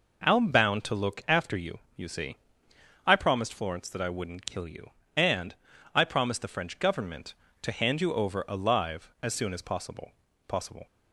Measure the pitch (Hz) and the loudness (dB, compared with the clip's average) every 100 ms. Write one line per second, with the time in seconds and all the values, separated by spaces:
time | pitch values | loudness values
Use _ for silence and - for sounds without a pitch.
0 | _ _ - 233 226 120 110 104 - 104 | _ _ 4 4 6 6 4 2 -2 0
1 | 101 - - 165 - 98 85 - _ - | 0 -2 2 2 2 -6 -6 -10 _ -12
2 | 87 - 71 - _ _ _ - - _ | -10 -6 -8 -10 _ _ _ -20 -20 _
3 | - 196 170 123 110 - 101 87 - 95 | 4 6 6 2 0 -4 -4 -4 -6 -4
4 | 90 90 87 87 - - 85 - - _ | -2 -2 -6 -8 -8 -8 -8 -12 -18 _
5 | _ - 175 101 90 - _ - - - | _ 0 2 2 -4 -12 _ -20 0 2
6 | 160 139 123 117 - - 85 - 185 190 | 2 2 0 -2 -4 -6 -8 0 0 0
7 | 95 76 - - _ _ - - 117 151 | -6 -10 -14 -20 _ _ -8 0 0 2
8 | 175 113 101 95 - 98 101 120 82 80 | 0 0 0 -2 -4 -2 2 2 0 -6
9 | - _ 120 - 107 90 - 92 - - | -12 _ -6 -2 -2 -4 -4 -6 -6 -12
10 | - _ _ _ - 95 - 95 - _ | -14 _ _ _ -6 -4 -4 -14 -18 _
11 | _ | _